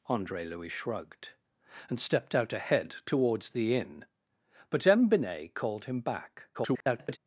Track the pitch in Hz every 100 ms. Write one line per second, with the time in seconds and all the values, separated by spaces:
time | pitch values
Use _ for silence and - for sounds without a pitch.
0 | - 117 92 92 82 85 85 - - 104
1 | 78 - - - _ _ _ - - 123
2 | - 139 - 135 113 110 - 139 - -
3 | - 143 123 110 - 123 110 123 - 76
4 | - _ _ _ _ - - 151 185 214
5 | 233 175 101 80 80 - 117 107 - 127
6 | 123 101 - - - - 120 131 135 120
7 | - 131